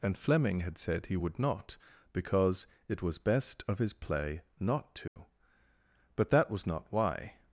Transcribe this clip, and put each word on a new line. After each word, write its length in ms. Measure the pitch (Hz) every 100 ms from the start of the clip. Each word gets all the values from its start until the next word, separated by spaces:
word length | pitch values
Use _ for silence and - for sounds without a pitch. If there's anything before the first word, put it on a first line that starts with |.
And 160 | 101 92
Fleming 440 | - 156 123 90
had 160 | 85 80
said 280 | - 85
he 120 | -
would 240 | 92 87 80
not 380 | 135 98 - - - - _
because 540 | - - 95 95 92 - _ -
it 140 | 113
was 180 | 87 80
best 440 | 104 123 - - -
of 120 | 101
his 140 | 110
play 480 | - - 76 76 80 _ _
not 360 | 95 143 -
to. 300 | - - - - _ _ _ _ _ _ _ _
But 140 | - 107
that 180 | 147 -
was 160 | 104
not 220 | - 80 -
why. 480 | 107 104 - - - _